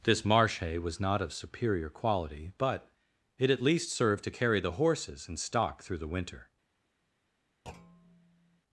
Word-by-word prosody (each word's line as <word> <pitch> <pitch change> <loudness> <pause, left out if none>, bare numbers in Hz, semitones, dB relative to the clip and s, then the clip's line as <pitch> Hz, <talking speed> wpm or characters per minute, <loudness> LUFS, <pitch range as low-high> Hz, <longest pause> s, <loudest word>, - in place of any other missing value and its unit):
This 110 -1 +4
marsh 110 +1 +5
hay 80 +1 -4
was 85 -1 -6
not 100 +1 +1
of 90 -6 -4
superior 95 -10 -3
quality, 85 -4 -3
but 130 -7 -1 0.5
it 130 +1 +4
at 130 -2 +2
least 165 +5 +3
served 105 -5 +2
to - - -5
carry 115 -5 +2
the 90 -2 -2
horses 135 - 0
and 85 -3 -10
stock - - -1
through 90 - -6
the 80 -1 -8
winter. 90 +2 -7
100 Hz, 150 wpm, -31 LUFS, 85-120 Hz, 0.5 s, marsh